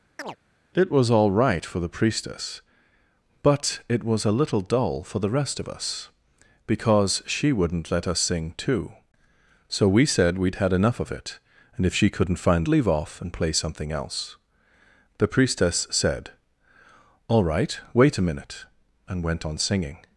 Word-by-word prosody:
It 185 +1 +3
was 130 -4 +4
all 105 -3 +5
right 120 +8 +2
for - - -7
the 85 -1 -3
priestess, 105 +6 -3 0.8
but 145 0 +3
it 120 0 0
was 110 -1 -1
a 105 - +3
little 115 -1 +1
dull 105 - -1
for - - -6
the 105 - -1
rest 140 0 -1
of - - -9
us, - - -6 0.6
because 105 -3 +2
she 145 0 +1
wouldn't 85 - -2
let 85 +1 -1
us 90 -1 0
sing, 85 -1 -1
too; - - -3 0.8
so 105 - +2
we 110 +8 +6
said 90 - +3
we'd 95 0 -1
had 95 -1 0
enough 105 +7 +2
of - - -6
it, - - -10 0.4
and 90 - 0
if 90 - 0
she 105 - +4
couldn't 90 -2 -2
find 85 -3 +3
leave 155 -2 +3
off 75 0 -2
and 90 -2 -9
play 85 -4 -2
something 80 -1 -2
else. 70 -3 -6 0.8
The - - +2
priestess 130 -10 +2
said, - - 0 1.0
'All 115 -4 +4
right, 75 -2 -1
wait 130 +2 +5
a 90 - +1
minute,' 70 -6 -8 0.4
and 90 -3 -6
went 85 0 -4
on 75 -1 -7
singing. 90 -8 -2
95 Hz, 165 wpm, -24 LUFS, 85-120 Hz, 1.0 s, we